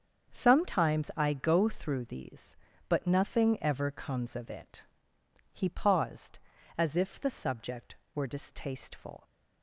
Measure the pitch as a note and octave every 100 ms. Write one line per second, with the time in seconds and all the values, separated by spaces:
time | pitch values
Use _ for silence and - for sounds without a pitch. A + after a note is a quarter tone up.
0 | _ _ _ - A#3+ C#4 F4+ - D#3+ D#3
1 | D3+ - D3 C#3+ - E3+ G#3+ - - C3+
2 | A#2+ C3 - C#3+ - - - _ _ E3+
3 | F3 F#3 G3 A#3 A3+ A3 D3+ C3 C#3+ -
4 | - C3 A#2+ B2 A#2 F#2+ - - - _
5 | _ _ _ _ _ - F#3 - G#3 F3+
6 | A#2+ G#2+ - - - _ - - E3 D#3+
7 | F#3+ - C4+ - D3+ A#2+ - B2 - -
8 | _ - C3+ C#3 - - C#3+ C3 - -
9 | - - _ _ _ _